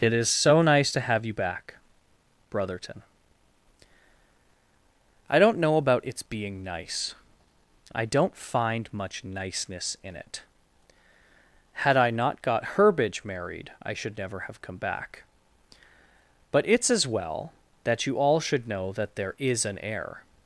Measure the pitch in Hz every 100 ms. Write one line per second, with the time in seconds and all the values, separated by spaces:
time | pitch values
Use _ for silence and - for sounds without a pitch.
0 | 117 117 113 - 156 156 165 143 139 139
1 | 120 113 113 107 92 87 - - _ _
2 | _ _ _ _ _ 107 95 90 - -
3 | - _ _ _ _ _ _ _ - _
4 | _ _ _ _ _ _ _ _ _ _
5 | _ _ _ 151 208 220 156 156 135 123
6 | 127 - - 110 101 98 92 85 85 -
7 | - - _ _ _ _ _ _ - -
8 | 113 135 180 - - 127 113 113 110 104
9 | 95 - 98 95 95 - - 90 - -
10 | 95 90 - - - _ _ _ _ _
11 | _ _ _ _ _ _ _ - 143 135
12 | 120 117 127 - - 113 - - 208 160
13 | 107 - 104 92 87 85 - - - 107
14 | 113 104 95 98 - 110 - 92 98 92
15 | - - - _ _ _ _ - - _
16 | _ _ _ _ _ 143 151 233 - 214
17 | 131 110 85 78 - _ _ _ - 117
18 | - 127 143 156 - 143 117 101 95 101
19 | 104 - 95 - 135 117 107 98 104 107
20 | - - _ _